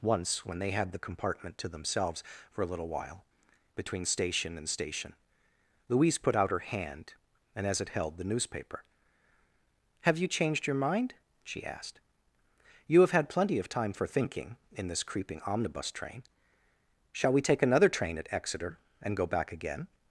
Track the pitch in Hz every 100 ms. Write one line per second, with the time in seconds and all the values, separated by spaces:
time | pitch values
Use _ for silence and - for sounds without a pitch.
0 | 107 104 87 - - 85 98 98 95 90
1 | - 87 98 - 87 - 92 80 76 110
2 | 90 82 - - - - 90 87 82 78
3 | 67 90 _ _ _ _ _ - - 95
4 | 90 - 90 87 82 82 78 - 76 -
5 | - - _ _ _ _ _ _ - 123
6 | 165 - - 110 98 92 - 101 78 73
7 | - - _ _ _ 104 98 95 95 104
8 | 80 80 92 117 - 73 64 - - _
9 | _ _ _ _ _ _ _ _ _ _
10 | 175 160 180 - 160 151 - 135 135 202
11 | 254 - _ _ - - - - - -
12 | _ _ _ _ _ _ _ - - 160
13 | 185 175 151 - 196 131 90 123 107 -
14 | 90 139 123 - 67 120 _ - 92 82
15 | - 107 104 78 - 104 101 73 - -
16 | 73 107 - _ _ _ _ _ _ _
17 | _ - 139 139 139 143 131 135 196 -
18 | 87 80 - 98 - - 85 82 _ _
19 | 101 98 87 90 80 80 80 76 175 _
20 | _